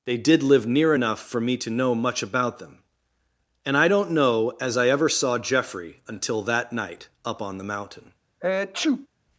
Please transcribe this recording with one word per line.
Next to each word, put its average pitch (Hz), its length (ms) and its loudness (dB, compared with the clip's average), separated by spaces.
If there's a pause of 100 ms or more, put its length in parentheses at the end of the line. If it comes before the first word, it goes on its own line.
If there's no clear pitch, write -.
They 123 120 -2
did 143 260 4
live 135 220 6
near 151 280 2
enough 117 280 0
for 120 200 -4
me 123 180 0
to 117 120 -8
know 123 240 0
much 120 280 -2
about 120 360 -4
them - 200 -20 (880)
and 139 80 2
I 156 100 4
don't 196 260 2
know 120 460 2
as 123 200 -2
I 123 100 4
ever 143 220 2
saw 123 260 0
Jeffrey 110 720 -4
until 110 340 -4
that 117 320 -2
night 98 360 -8 (140)
up 110 200 -8
on 98 160 -8
the 95 40 -10
mountain. 101 460 -10 (1300)